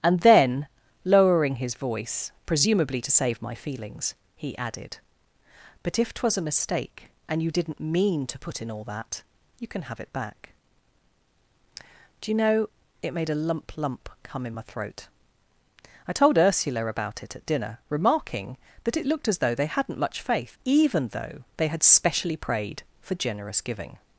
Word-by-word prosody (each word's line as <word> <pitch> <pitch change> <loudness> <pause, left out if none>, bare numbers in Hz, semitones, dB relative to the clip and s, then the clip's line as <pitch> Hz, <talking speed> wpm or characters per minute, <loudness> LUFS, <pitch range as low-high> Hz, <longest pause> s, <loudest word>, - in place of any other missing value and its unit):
And 175 +1 +4
then, 140 - +7 0.4
lowering 180 -7 +6
his 125 -1 -5
voice, 115 -4 -4
presumably 160 - +2
to 140 - -1
save 125 -5 +4
my 115 +1 -7
feelings, 120 -3 -6 0.2
he - - -9
added, - - -8 0.9
"But 175 +4 -2
if 235 -1 0
'twas 230 -4 0
a 175 -5 -3
mistake, 150 - -2 0.2
and 160 +1 -1
you 165 - -1
didn't 160 -2 -3
mean 165 -2 0
to 130 - -7
put - - -9
in 115 0 -7
all 105 -1 -9
that, 115 +3 -8 0.4
you - - -9
can - - -8
have - - -11
it - - -13
back." - - -9 1.7
Do 215 - -6
you - - +1
know, 220 -1 +3 0.4
it - - -4
made 165 -2 -3
a 155 - 0
lump 160 +1 -4
lump 145 -5 -6
come 135 -2 -8
in 115 -1 -9
my 115 - -9
throat. - - -10 1.0
I - - -2
told 290 +1 +5
Ursula 150 -10 +3
about 105 +1 -5
it - - -12
at - - -17
dinner, 120 -7 -3
remarking 165 - 0 0.3
that 230 - -1
it 320 - -2
looked 300 -4 -1
as 200 -5 +2
though 120 - +1
they 145 +4 -1
hadn't 275 - -3
much - - -3
faith - - -3
even 260 - +3
though 125 - -9
they 160 - +1
had 160 +1 -3
specially 170 -1 +8
prayed 105 -7 -5 0.2
for 190 - -5
generous 105 - -2
giving. - - -9
155 Hz, 170 wpm, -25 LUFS, 120-185 Hz, 1.7 s, specially